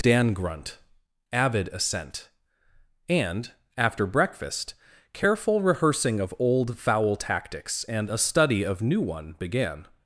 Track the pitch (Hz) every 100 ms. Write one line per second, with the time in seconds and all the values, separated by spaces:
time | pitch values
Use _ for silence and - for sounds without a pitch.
0 | 120 120 117 95 90 78 71 - _ _
1 | _ _ _ 120 131 113 85 92 - 95
2 | 69 - - _ _ _ _ - _ _
3 | - 175 95 92 120 _ _ - 117 -
4 | 98 131 190 - 71 - - - _ -
5 | _ - 196 214 - 214 190 170 156 139
6 | 131 107 95 - 123 127 123 120 - 110
7 | 107 101 - 90 - 73 - - - 113
8 | 104 113 - 170 156 104 95 92 110 202
9 | 120 80 78 80 90 120 101 76 90 _